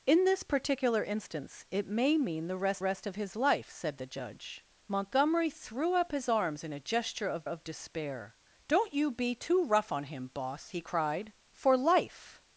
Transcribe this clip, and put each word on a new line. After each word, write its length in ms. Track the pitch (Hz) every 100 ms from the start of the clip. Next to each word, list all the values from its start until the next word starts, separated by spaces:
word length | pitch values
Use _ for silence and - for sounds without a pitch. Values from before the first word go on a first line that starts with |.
| -
"In 160 | 330
this 200 | 381 381
particular 600 | - 269 269 269 247 226
instance 600 | - 214 - 151 135 - -
it 180 | 190 202
may 300 | 214 269 311
mean 300 | 226 160 165
the 100 | 185
rest 280 | 196 196
rest 280 | 190 196 208
of 100 | 185
his 200 | 196 214
life," 340 | 269 180 110
said 280 | - 160 139
the 80 | 131
judge. 580 | - 117 107 - - _ _ -
Montgomery 640 | 196 196 262 302 330 330
threw 440 | - - 226 330
up 180 | 359 349
his 160 | 285 247
arms 360 | 226 175 147
in 80 | 156
a 80 | 143
gesture 480 | - 226 226 - 196
of 200 | 156
of 200 | 151 160
despair. 720 | - 156 - 160 151 127 107 _ _ _ -
"Don't 260 | 320 440
you 160 | 285 302
be 240 | 233 240
too 300 | 247 - 359
rough 280 | 294 208 -
on 120 | 143
him, 240 | 139 143 127
boss!" 360 | 143 127 143 -
he 100 | 175
cried. 520 | - 170 156 156 214 _ _
"For 240 | - 269 254
life!" 680 | 277 359 135 - - - _